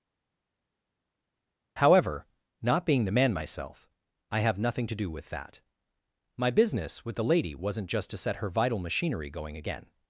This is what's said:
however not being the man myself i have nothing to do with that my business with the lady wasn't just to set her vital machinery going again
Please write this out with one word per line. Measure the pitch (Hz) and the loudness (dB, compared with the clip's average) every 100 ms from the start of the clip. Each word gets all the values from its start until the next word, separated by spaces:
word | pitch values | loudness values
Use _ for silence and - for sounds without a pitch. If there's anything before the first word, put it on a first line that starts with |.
| _ _ _ _ _ _ _ _ _ _ _ _ _ _ _ _ _ - | _ _ _ _ _ _ _ _ _ _ _ _ _ _ _ _ _ 2
however | 143 185 110 73 - _ _ _ | 6 6 4 -6 -10 _ _ _
not | 117 156 170 | 0 0 2
being | 135 101 | 2 4
the | |
man | 113 131 | 4 2
myself | 87 80 - 69 - _ _ _ _ _ | 0 -2 -4 -6 -12 _ _ _ _ _
i | 107 | 0
have | 110 95 | 0 2
nothing | 117 - 117 | -2 -2 -4
to | 107 | -4
do | 95 | -4
with | 78 - | -6 -10
that | 76 69 - _ _ _ _ _ _ _ | -12 -12 -20 _ _ _ _ _ _ _
my | - 123 | -2 2
business | 123 226 123 78 - | 4 2 0 -2 -4
with | 117 113 | -4 -4
the | |
lady | 113 170 92 | 2 2 0
wasn't | 69 95 101 92 | -4 -4 -4 -4
just | 110 - | -4 -2
to | 95 | -2
set | 117 101 | -2 -2
her | 104 | -2
vital | 90 123 110 | 0 0 0
machinery | 87 - 170 98 73 | -2 -2 -2 -4 -6
going | 78 78 76 | -8 -8 -8
again | 78 67 - _ | -8 -8 -12 _